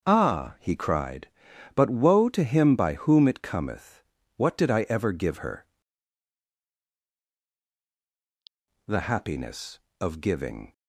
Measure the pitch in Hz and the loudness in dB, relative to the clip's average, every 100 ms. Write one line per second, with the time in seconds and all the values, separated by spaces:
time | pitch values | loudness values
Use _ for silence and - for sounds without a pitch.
0 | - 220 180 82 64 - - 82 - 78 | 4 4 4 0 -6 -8 -6 -4 -2 -2
1 | 67 65 - _ - - - - 139 120 | -2 -12 -18 _ -20 -20 -6 0 0 4
2 | 147 202 233 - 127 156 151 123 85 73 | 4 4 2 -2 0 4 4 4 0 -2
3 | - 151 139 - - 90 69 55 - _ | 4 6 4 2 -8 -6 -6 -10 -18 _
4 | _ _ _ - 139 - 123 110 - 110 | _ _ _ -4 -4 0 0 0 -2 -2
5 | 113 85 87 73 60 - _ _ _ _ | -2 -2 -4 -4 -10 -12 _ _ _ _
6 | _ _ _ _ _ _ _ _ _ _ | _ _ _ _ _ _ _ _ _ _
7 | _ _ _ _ _ _ _ _ _ _ | _ _ _ _ _ _ _ _ _ _
8 | _ _ _ _ _ _ _ _ - 104 | _ _ _ _ _ _ _ _ -4 -4
9 | 78 117 - 69 60 - - - _ _ | -2 -4 -4 -8 -8 -12 -16 -18 _ _
10 | 95 80 101 78 65 55 52 _ | -6 -2 -4 -2 -6 -10 -18 _